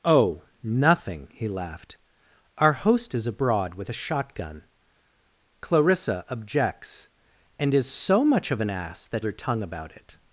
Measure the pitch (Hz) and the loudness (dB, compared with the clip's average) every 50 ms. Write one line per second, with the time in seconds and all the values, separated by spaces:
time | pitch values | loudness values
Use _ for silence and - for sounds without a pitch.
0 | - 175 160 139 113 92 78 76 - _ _ _ - 110 113 127 139 156 170 - | 4 6 6 6 6 4 0 -4 -12 _ _ _ -6 -2 0 4 4 4 4 4
1 | - - 87 76 69 - - - 117 107 98 92 90 85 80 - - - - _ | 0 -10 -10 -10 -12 -18 -10 -8 -6 -6 -4 -6 -6 -8 -10 -14 -16 -20 -20 _
2 | _ _ _ _ _ _ _ _ _ _ _ - 151 156 143 - - 208 240 240 | _ _ _ _ _ _ _ _ _ _ _ 2 4 4 4 4 2 2 2 2
3 | - - - 120 107 120 101 - 139 127 113 104 95 87 87 95 98 - 120 - | 0 -4 -6 -4 -4 -4 -4 -2 0 0 2 0 0 -4 -6 -10 -8 -8 -8 -8
4 | - - 165 139 139 - _ - 90 78 78 78 - _ _ _ _ _ _ _ | -6 -4 -4 -4 -4 -6 _ -10 -10 -10 -12 -16 -18 _ _ _ _ _ _ _
5 | _ _ _ _ _ _ _ _ _ _ _ _ - - 175 156 151 175 185 - | _ _ _ _ _ _ _ _ _ _ _ _ -2 2 4 4 6 6 4 2
6 | - - 98 90 - - 127 117 110 101 - 143 127 98 - _ - - - - | 0 -2 -4 -4 -6 -8 -10 -10 -8 -2 0 0 0 0 -2 _ -14 -14 -14 -16
7 | - _ _ _ _ _ _ _ _ _ _ - 147 143 139 139 123 - - - | -18 _ _ _ _ _ _ _ _ _ _ -2 0 2 2 2 2 0 -4 -4
8 | - - 190 226 285 302 285 190 - - 139 104 113 104 98 92 87 80 82 - | 0 2 2 4 4 4 4 2 0 -2 -2 -2 -2 -2 -2 -4 -6 -8 -10 -12
9 | - - - 110 107 107 95 - - - 120 113 101 85 87 82 78 76 - - | -10 -6 -6 -4 -4 -4 -6 -4 -4 -4 -2 -2 -4 -6 -8 -10 -12 -12 -16 -20
10 | _ - - _ _ _ | _ -20 -20 _ _ _